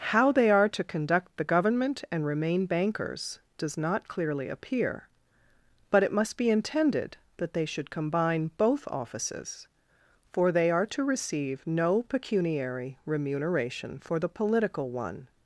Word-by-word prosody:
How 225 +6 +6
they 255 -6 +6
are 200 0 +8
to 205 -2 -3
conduct 170 +2 -1
the 160 - -1
government 230 - +2
and 165 -3 -1
remain 160 +5 0
bankers, 185 +4 -2 0.2
does 155 +1 -5
not 165 +8 -1
clearly 150 -7 -3
appear; 250 -4 -3 0.8
but 200 -1 +7
it - - +1
must 210 +2 0
be 245 -4 +1
intended 280 +6 +1 0.2
that 175 -3 -5
they 165 -2 0
should 150 -1 -6
combine 160 0 0
both 245 +7 +3
offices, - - -6 0.7
for 180 0 +4
they 170 -1 +4
are 170 +3 +3
to 280 +5 -2
receive 150 - -2
no 165 +7 +2
pecuniary 155 - -2
remuneration 145 -3 -2
for 165 +3 -3
the 175 - 0
political 210 - 0
one. 125 +1 -7
175 Hz, 145 wpm, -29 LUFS, 155-215 Hz, 0.8 s, are